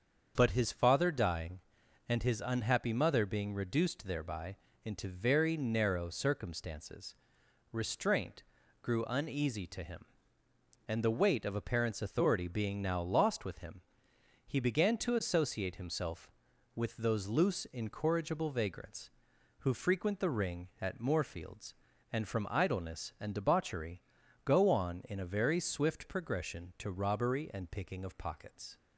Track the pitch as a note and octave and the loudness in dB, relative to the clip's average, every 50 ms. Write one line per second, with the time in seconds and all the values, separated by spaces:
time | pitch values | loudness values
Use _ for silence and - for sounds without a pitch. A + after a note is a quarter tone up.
0 | _ _ _ _ _ _ _ - B2 A#2+ - B2+ A#2+ - - - - B2 C3+ C#3 | _ _ _ _ _ _ _ 4 4 4 4 0 0 0 0 4 6 6 6 6
1 | F3 F3+ D#3 B2+ A2 F#2 F2 E2 E2 E2+ F#2 F#2 _ _ _ _ _ _ _ _ | 4 0 2 2 2 2 2 0 -4 -6 -10 -12 _ _ _ _ _ _ _ _
2 | _ - A#2+ A2+ - B2 A#2 G#2 - A#2+ B2+ B2 G#2+ A#2 C3 A#2+ - A#2+ A2+ A#2+ | _ -2 0 2 2 0 0 0 -2 -2 0 0 2 2 2 2 2 0 0 2
3 | D3 E3 C#3+ B2 G#2 F#2+ G#2 G#2 G2+ G2+ G2+ G2+ G2 F#2 - D3 F3+ F3 - - | 2 4 4 4 2 2 0 -2 -2 -2 -2 -2 -4 0 2 0 2 0 -2 -6
4 | - F#2+ F2+ E2 D#2+ F#2 E2 D#2+ D#2+ F2+ G2 _ _ _ _ _ _ A2+ G#2 - | -6 -4 -4 -4 -4 -4 -6 -6 -6 -8 -8 _ _ _ _ _ _ -8 -8 -6
5 | - F#2+ F2+ F2+ G2+ A#2+ C#3 D3+ D#3+ D#3+ E3 D#3 C#3 A#2 A2+ A2 A2 G2+ F#2 F2 | -8 -8 -8 -2 0 2 4 4 2 2 0 -2 -2 0 2 2 2 2 2 0
6 | E2+ F2 - - - C#3 C#3+ - - F2 D#2+ - - E2+ D#2 D2+ - - - - | -2 -4 -6 -2 0 -2 0 -2 -4 -8 -8 -8 -8 -8 -10 -10 -12 -14 -14 -14
7 | - - - _ _ _ _ _ _ _ _ _ _ _ - A2+ A2 - - _ | -14 -16 -16 _ _ _ _ _ _ _ _ _ _ _ -4 -4 -2 -2 -4 _
8 | - G3 G#3 C#3 F2 G2+ - - - _ _ _ _ _ _ _ - - A#2+ A2+ | 2 2 2 2 0 -4 -12 -18 -20 _ _ _ _ _ _ _ -2 0 0 2
9 | - - A#2+ C3+ D#3 D#3+ A#2 C#3+ D3 C#3+ A2+ G#2+ F2+ - - F#2+ F2 E2+ F2 - | 2 0 -2 -2 -2 -2 0 2 2 2 2 -2 -6 -6 -6 -8 -8 -8 -10 -12
10 | - _ _ _ _ _ _ _ _ _ _ _ _ _ - _ _ - A2 A2+ | -14 _ _ _ _ _ _ _ _ _ _ _ _ _ -20 _ _ -4 -2 2
11 | G#2+ A2+ A2+ C3 F#3+ G#3 D3+ A2 - G#2 G2 G#2 - - B2 A#2+ A#2+ A#2 G#2 - | 2 2 4 4 4 4 4 2 0 -2 -4 -4 -2 0 0 2 2 0 -2 -4
12 | A2 - - - E3+ D#3+ A#2 F2+ F2+ F2 F2 G#2+ G#2 G2+ G2+ G2+ G2 F#2+ F#2 F2+ | -6 -4 0 2 4 4 4 2 0 -2 0 0 0 0 0 -2 0 0 0 0
13 | F2 F2 G2 C3 F#3+ A3 - - - F#2+ - - F2+ D#2+ F2+ - _ _ _ _ | 0 2 4 4 4 4 0 -2 -8 -8 -8 -8 -12 -12 -14 -16 _ _ _ _
14 | _ _ _ _ _ _ _ _ _ - - C#3 A#2+ B2 G#2+ D3+ E3+ G#3 A#3+ G#3+ | _ _ _ _ _ _ _ _ _ -2 -2 2 2 2 4 4 4 4 2 2
15 | - A#3+ A#3+ A#3 - - - E3 D3+ - - - G2 F#2 - - F2+ E2+ - - | 0 0 0 0 0 2 2 2 2 2 -2 -2 -2 -2 -2 -6 -8 -8 -4 -2
16 | F#2 E2 E2 - - - _ _ _ _ _ _ _ _ _ A#2 A#2 A2+ - - | -2 -2 -4 -6 -12 -20 _ _ _ _ _ _ _ _ _ -4 -4 -4 -2 0
17 | A2+ A2+ A2 G#2+ F#2+ G2+ A2 C#3 F3+ G3+ F3+ - - - - B2 A2+ G#2+ - - | 2 2 2 2 0 0 2 4 4 4 2 -2 -8 -8 -6 -6 -6 -6 -4 -2
18 | - D#3+ E3+ E3 D#3 - E3 D3+ D#3+ D3+ C3+ B2 A2 G2 - - - - - - | 0 2 2 0 -2 -4 -4 -2 -2 -2 0 0 0 0 -2 -6 -14 -12 -14 -16
19 | - - _ _ _ _ _ _ _ _ _ _ - C3+ B2 - - F3+ F#3+ F3+ | -16 -16 _ _ _ _ _ _ _ _ _ _ 0 0 0 2 2 2 2 2
20 | - G#3+ G#3 - - F3 C3+ G#2+ G2 F2+ F2 F2 F2+ - _ _ F#2+ F#2+ - - | 0 -4 -2 0 0 0 2 2 0 0 -2 -6 -10 -12 _ _ -4 -4 -4 -2
21 | A2+ C3 D3+ D#3+ C#3+ - - E2+ D#2+ E2+ F2 - - - - _ _ _ _ _ | 0 2 2 2 2 0 -6 -10 -10 -10 -12 -14 -16 -18 -18 _ _ _ _ _
22 | _ _ - A2+ A2 - - A2+ G#2 - G#2+ C3+ F3+ F#3 C3 F#2 E2+ D#2+ E2 - | _ _ -2 -2 -2 0 -2 -2 -2 0 2 2 2 2 2 -2 -2 -6 -8 -8
23 | - - - _ G#2 G#2 G2 G#2 G2 - E3 F#3 - - - F2 D#2+ E2 F2 - | -10 -12 -10 _ -6 -4 -4 0 2 2 2 2 2 -2 -6 -6 -6 -6 -10 -12
24 | _ _ _ _ _ _ _ _ _ - C3+ F3+ G3+ G3+ D3+ G#2 F2+ F2 F2 F2+ | _ _ _ _ _ _ _ _ _ 4 6 6 8 6 6 4 2 0 -4 -6
25 | - - G2+ G2 F#2 E2+ F#2+ G#2 A2 C#3 E3 F3 - - - - C#3+ D#3 - - | -6 -6 -4 -4 -4 -2 0 2 2 2 2 0 -2 -4 -2 0 0 0 0 -2
26 | - - - F#3 E3 - A#2 F2+ E2+ - - F2 F2 F2+ - - - G#2 F2+ F#2 | -16 -8 -8 -8 -4 -2 -4 -4 -4 -6 -8 -10 -10 -12 -14 -8 -6 -6 -4 -2
27 | G2+ G2+ G#2 G2+ A#2+ B2 B2+ C#3+ D#3 - - G2 F#2 E2+ - G2+ F2+ - F#2+ F#2 | 0 0 2 2 2 0 0 -2 -4 -6 -6 -8 -6 -6 -6 -8 -8 -6 -8 -8
28 | F#2+ F#2 - - - E2 D2 - - - _ - - - - _ _ _ _ | -8 -8 -10 -6 -6 -6 -6 -8 -14 -20 _ -16 -16 -16 -16 _ _ _ _